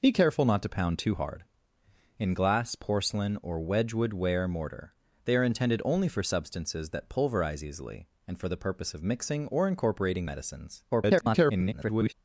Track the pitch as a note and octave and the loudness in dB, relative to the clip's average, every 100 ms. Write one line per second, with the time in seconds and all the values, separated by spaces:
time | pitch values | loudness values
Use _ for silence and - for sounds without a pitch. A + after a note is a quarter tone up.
0 | C4+ - E3 - C3 G2+ - - F2 E2+ | 4 6 4 4 4 2 0 -2 0 0
1 | A2 F2+ C#2+ - - _ _ _ _ _ | 0 -2 -4 -6 -18 _ _ _ _ _
2 | _ _ G2 F2+ F#2+ G#2+ A#2 - - G#2 | _ _ -2 2 4 2 0 -8 0 0
3 | - G#2 G2+ G#2 F2 E2 E2 G#2 A#2 A2+ | 0 -2 -2 -2 -4 -4 0 0 0 0
4 | A#2 G2 F2+ F2+ F#2 F2 D#2 - - _ | -2 0 0 2 0 -2 -4 -8 -16 _
5 | _ _ - B2 B2+ A2 B2 A2+ - F3 | _ _ 0 2 2 2 2 2 0 0
6 | F#3 - F#2 F2+ D2+ F2+ E2 E2 D#2+ C#2+ | 0 -2 0 -2 -2 -8 -6 -6 -6 -8
7 | - - C#3 G#2+ D#2 D2+ D2+ C#2 B1 G#1+ | -4 -2 0 0 -2 -4 -8 -10 -10 -12
8 | - _ - F2 F#2 F2 G2 F#2 - D#2 | -16 _ -12 -6 -4 -2 -4 -4 -8 -4
9 | F2 A#2+ - D3 D3 C#3+ F#3+ F#3 A2+ G2+ | -2 -2 -2 -4 -2 0 0 2 0 2
10 | F#2 F#2 E2 C#2+ - C#2 D2 - _ A#2 | 0 0 -2 -6 -10 -12 -16 -20 _ 2
11 | G#3 F#3 - A2 D#3 G2 F#2 - G#2+ A2 | 4 4 4 4 4 4 0 -2 -2 0
12 | A2 - | 0 -2